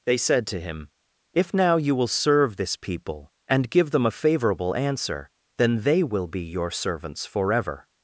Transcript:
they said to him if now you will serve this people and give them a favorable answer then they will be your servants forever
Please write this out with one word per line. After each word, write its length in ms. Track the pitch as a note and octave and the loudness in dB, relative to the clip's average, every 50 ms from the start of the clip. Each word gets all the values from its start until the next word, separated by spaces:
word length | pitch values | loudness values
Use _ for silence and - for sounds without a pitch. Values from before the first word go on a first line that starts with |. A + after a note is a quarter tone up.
| _ | _
they 120 | B2 B2+ | 0 0
said 300 | B2 - - D3 B2+ A2+ | 0 2 2 2 2 0
to 120 | - G#2 F2 | -2 -6 -6
him 300 | E2 F2 D#2+ D#2 D2+ - _ _ _ _ _ _ _ _ _ | -6 -6 -8 -8 -10 -14 _ _ _ _ _ _ _ _ _
if 200 | E3 F3+ - - | 0 0 2 0
now 240 | F#3+ F#3 F3 E3 | 2 2 4 2
you 180 | E3 D3+ C#3+ C#3 | 2 2 2 2
will 120 | B2 B2 | 2 2
serve 480 | A2+ - - - D3+ D3 D3 C#3+ A#2+ G2+ | 0 0 0 2 4 4 4 4 2 0
this 200 | F#2+ F#2+ - - | -4 -6 -6 -6
people 560 | _ - - F2+ E2 _ - D#2 D2+ C#2+ _ _ _ _ | _ -6 -6 -6 -4 _ -8 -10 -10 -12 _ _ _ _
and 220 | - C3 C3+ B2+ A#2 | 0 0 0 0 2
give 220 | - F3 E3+ D3 | 2 2 2 4
them 140 | D3+ C#3 A#2+ | 2 2 2
a 60 | A2+ | 2
favorable 640 | - - - D#3 D#3+ D3 A#2+ G#2+ F#2+ D#2 F2+ F2+ - | 0 2 2 2 2 4 2 0 0 0 -2 -2 -2
answer 540 | A#2+ C#3 C#3+ C#3 C3 - - D#2+ D2 C#2+ - _ _ _ _ _ | 0 -2 -2 -4 -4 -4 -6 -6 -8 -8 -14 _ _ _ _ _
then 240 | - B2 A#2 A#2 A2+ | 2 2 2 2 2
they 220 | G#2 C#3 D#3 F#3 F3+ | 2 2 2 2 2
will 240 | B2 G#2 G2 F2+ | 0 0 -2 -2
be 140 | E2 F2 F#2+ | -2 -4 -6
your 300 | E2+ E2 E2+ F2+ E2+ E2+ | -6 -4 -4 -4 -4 -2
servants 540 | - - - G2 E2+ D2+ D#2 D#2 D2 - - | -4 -4 -4 -4 -4 -4 -6 -10 -8 -10 -12
forever 640 | - - G#2 F#2+ F#2+ A2 A#2+ A2 D#2 C#2+ C#2 _ _ _ _ | -6 -2 0 0 2 0 0 0 -4 -8 -10 _ _ _ _